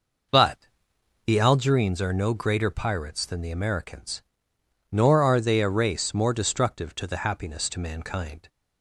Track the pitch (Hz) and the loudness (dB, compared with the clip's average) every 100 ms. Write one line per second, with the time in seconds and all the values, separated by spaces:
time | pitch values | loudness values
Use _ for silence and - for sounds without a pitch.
0 | _ _ _ 135 120 - _ _ _ _ | _ _ _ 4 4 0 _ _ _ _
1 | _ _ - 107 113 139 127 135 101 90 | _ _ 0 4 4 4 4 2 2 0
2 | 92 92 104 110 110 107 107 - 117 95 | -2 0 0 -2 -2 0 0 -2 -4 -4
3 | 76 - - 90 82 85 104 92 - 71 | -6 -10 -8 -6 -6 -4 -4 -4 -6 -16
4 | - - _ _ _ _ _ _ _ 101 | -12 -12 _ _ _ _ _ _ _ 2
5 | 123 156 139 127 113 110 101 101 117 90 | 6 6 4 2 2 2 2 2 0 -2
6 | - 104 113 113 101 - 127 - 82 - | -4 0 0 0 -2 0 -2 -2 -10 -8
7 | 95 90 110 101 85 76 - 90 85 80 | -8 -4 -4 -6 -8 -8 -8 -6 -6 -8
8 | - 95 78 76 _ _ _ _ | -8 -8 -8 -12 _ _ _ _